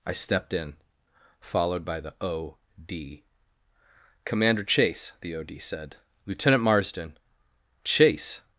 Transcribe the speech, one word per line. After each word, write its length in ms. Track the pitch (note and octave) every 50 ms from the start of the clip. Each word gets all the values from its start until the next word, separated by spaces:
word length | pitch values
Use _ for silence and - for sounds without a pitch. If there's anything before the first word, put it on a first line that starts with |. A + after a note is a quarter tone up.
| _
I 80 | - F2
stepped 400 | - - - - - - _ -
in 220 | E2+ D#2+ D2 D2 _ _ _ _ _ _ _ _ _ _ _ _ _
followed 440 | - - - F#2 F2 F2 F2+ F2 D#2+
by 160 | F2+ D#2+ D#2+
the 140 | D2 D2+ - _
O 360 | - F#2 E2 D#2+ D#2+ C#2+ - _ _ _ _ - D#2+
D. 400 | - F#2 D#2+ D2 C#2 D2+ - _ _ _ _ _ _ _ _ _ _ _ _ _ _ _ _ _ _ _ _ _
"Commander 380 | - A#2 G#2+ A2 A2+ A2+ G#2 G2+
Chase," 480 | - - - A#2+ F2 E2 - - - - _
the 160 | - E2+ E2
O 80 | D#2+ D#2
D 140 | D2+ D#2
said. 380 | D2 - - G2 D#2+ D#2 C#2+ - _ _ _ _ _ _
"Lieutenant 380 | G2 F#2+ - - C#3 C3+ B2 A2+
Marsden." 520 | A2+ G#2+ G#2 G2 - - F#2 E2 E2 - _ _ _ _ _ _ _ _ _ _ _ _ _ _
Chase! 560 | - - - D3+ D3+ E2 - - - - - _ _ _